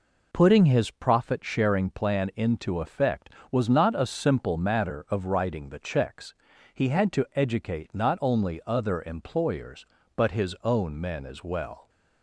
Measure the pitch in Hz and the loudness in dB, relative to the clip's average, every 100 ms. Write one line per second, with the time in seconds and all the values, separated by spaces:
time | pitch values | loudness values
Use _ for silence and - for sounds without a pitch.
0 | _ _ _ - 180 220 170 123 107 _ | _ _ _ 4 6 8 8 6 2 _
1 | - 117 - 127 - - 107 98 95 - | 2 2 2 -6 -4 0 2 2 0 -2
2 | 104 101 95 - 113 117 - 85 82 - | -2 0 -2 -2 -2 0 -2 -4 -6 -2
3 | 135 - - - - 127 113 131 196 226 | -2 -2 -12 -20 -2 -2 2 4 4 0
4 | 127 - 147 131 - 82 92 113 92 73 | -4 0 0 2 0 -2 0 0 -2 -6
5 | - 104 92 95 92 82 69 71 - 151 | -6 -4 -2 -2 -2 -6 -12 -14 -4 -2
6 | - - - _ _ _ - - 131 151 | -2 -8 -20 _ _ _ -20 -4 -2 0
7 | 208 - - - 135 113 - 82 80 95 | 0 0 -2 -2 -2 -2 -4 -8 -6 -2
8 | 120 147 135 117 95 82 - 120 107 87 | -2 0 0 2 0 -4 -4 -4 -2 -4
9 | 82 82 - 160 160 80 62 - - _ | -6 -12 -6 -4 -2 -4 -10 -18 -20 _
10 | _ - 113 107 95 - 113 120 87 76 | _ -2 0 0 -4 -2 0 0 0 -4
11 | 87 78 65 - 85 87 69 - _ _ | -6 -6 -10 -12 -6 -6 -6 -12 _ _
12 | _ _ | _ _